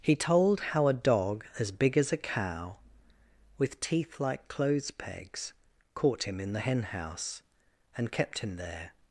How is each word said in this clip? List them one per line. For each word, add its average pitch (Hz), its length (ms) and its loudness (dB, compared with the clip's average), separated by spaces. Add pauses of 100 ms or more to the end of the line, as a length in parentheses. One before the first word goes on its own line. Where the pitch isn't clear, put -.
He 156 140 6
told 180 440 4
how 147 280 2
a 139 60 6
dog 110 520 2 (140)
as 104 120 -2
big 131 260 2
as 143 140 2
a 165 60 0
cow, 90 600 -6 (800)
with - 220 0
teeth - 400 -4
like 135 280 -4
clothes 143 420 0
pegs, - 640 -12 (400)
caught 135 300 2
him 95 180 -4
in 98 140 -4
the 104 80 -2
hen 127 240 0
house, 82 580 -8 (560)
and 120 140 -2
kept - 280 -4
him 95 180 -6
there. 82 360 -10 (180)